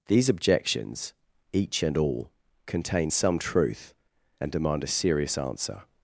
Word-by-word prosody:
These 125 +6 +5
objections, 95 - +1 0.4
each 95 +1 +1
and 80 -2 0
all, 75 -6 0 0.3
contain 85 -2 -1
some 90 +1 +3
truth, - - -1 0.5
and - - -4
demand 75 -2 -1
a - - -6
serious 75 -5 +2
answer. 65 -3 -4
80 Hz, 130 wpm, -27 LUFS, 75-95 Hz, 0.5 s, These